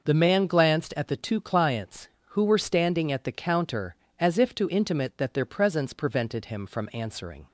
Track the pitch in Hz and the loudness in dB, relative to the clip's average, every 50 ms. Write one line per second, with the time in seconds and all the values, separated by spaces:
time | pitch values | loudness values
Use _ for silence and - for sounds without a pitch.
0 | _ 151 147 156 165 175 185 190 196 170 175 170 160 160 156 160 - - - 151 | _ 2 4 4 6 4 4 4 2 4 4 6 6 6 4 2 0 -4 -6 -6
1 | 143 - 143 - - - 226 214 - - - 180 165 147 127 110 95 _ - - | -4 -4 -4 -6 -2 -2 -2 -2 -2 0 2 2 2 2 0 -2 -4 _ -14 -20
2 | - - _ _ _ _ - 202 214 208 214 202 - - - 170 170 175 175 165 | -20 -20 _ _ _ _ -2 -2 2 2 2 2 2 0 0 2 2 2 0 0
3 | 160 147 139 131 _ 139 - - - 180 170 170 170 - - 110 95 87 - _ | -2 -2 -4 -4 _ -6 -8 -6 -2 0 0 0 0 -2 -4 -6 -6 -8 -12 _
4 | _ _ _ _ 165 175 165 202 254 247 - - 208 170 170 202 208 - 175 143 | _ _ _ _ 0 2 4 2 2 2 2 -4 -2 0 0 -2 0 0 0 -2
5 | 131 131 _ - 139 127 _ 139 127 _ - - 202 208 156 156 139 131 - - | -2 -4 _ -4 -4 -2 _ -2 -4 _ 0 0 0 0 2 -2 -4 -4 -6 -4
6 | - 131 - 131 117 113 - 113 - - 113 101 101 92 - 117 107 - - 117 | -4 -2 0 -2 -2 -2 -4 -8 -6 -6 -8 -8 -8 -6 -6 -6 -6 -6 -8 -8
7 | 113 110 - - 95 85 78 71 78 _ | -8 -8 -8 -10 -12 -12 -12 -14 -18 _